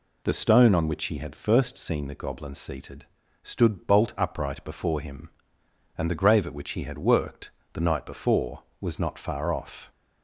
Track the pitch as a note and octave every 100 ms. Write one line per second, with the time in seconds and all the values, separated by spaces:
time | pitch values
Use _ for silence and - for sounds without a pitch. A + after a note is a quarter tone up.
0 | _ _ - E2+ - A2+ A#2+ F2+ D#2+ D2+
1 | - D2+ D2+ - - A#2 B2 - - D#2
2 | C#2+ C#2+ C#2+ C2 C#2+ C#2+ - C2+ - C#2
3 | - _ _ _ - - A#2 G2 - G2+
4 | A2+ - F#2 - C#2+ C#2 - - F2+ D2+
5 | C#2+ C#2 D2+ _ _ _ _ _ _ -
6 | E2 D#2+ G2 A2 - C#2+ - F#2 - D2
7 | F#2+ A2 - - - _ _ - E2+ D#2
8 | - D2 - G2+ B1 C#2 _ _ F2+ -
9 | E2 - - C#2+ D#2+ D2 - - - _
10 | _ _